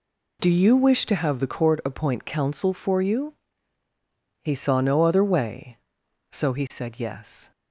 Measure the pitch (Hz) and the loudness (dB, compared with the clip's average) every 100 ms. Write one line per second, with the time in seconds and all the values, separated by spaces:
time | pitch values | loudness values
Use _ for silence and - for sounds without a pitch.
0 | _ _ _ _ 180 175 196 254 262 254 | _ _ _ _ 2 4 6 6 4 2
1 | - 175 160 131 131 - 160 156 143 - | 0 0 0 -2 -4 0 2 2 -4 -2
2 | 151 123 - 151 139 147 190 185 - 185 | -2 -2 -4 -4 -2 0 -2 -2 -2 0
3 | 190 233 294 _ _ _ _ _ _ _ | 0 -2 -4 _ _ _ _ _ _ _
4 | _ _ _ _ - 139 - 131 135 143 | _ _ _ _ -4 -2 0 2 2 2
5 | 165 185 202 175 113 - 127 - _ _ | 2 2 2 0 -2 -8 -16 -20 _ _
6 | _ _ _ - 143 127 135 - 120 - | _ _ _ -2 -2 -2 -6 -6 -8 -6
7 | 113 110 - - - _ _ | -8 -8 -16 -18 -18 _ _